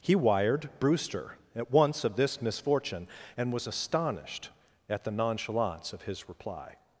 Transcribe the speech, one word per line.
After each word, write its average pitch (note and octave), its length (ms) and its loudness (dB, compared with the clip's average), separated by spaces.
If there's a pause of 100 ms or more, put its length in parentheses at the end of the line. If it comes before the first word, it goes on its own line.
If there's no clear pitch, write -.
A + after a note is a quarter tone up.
He F3+ 140 4
wired A#2+ 540 4 (100)
Brewster C3+ 580 0 (180)
at A#2 160 -4
once D3+ 320 6
of G#2+ 120 0
this C3+ 260 2
misfortune, A2+ 640 0 (300)
and B2 160 -2
was B2 140 -4
astonished A#2+ 840 -4 (400)
at G#2 140 -2
the A2 80 -2
nonchalance A2 800 -2
of - 100 -14
his - 240 -8
reply. F2 500 -10 (240)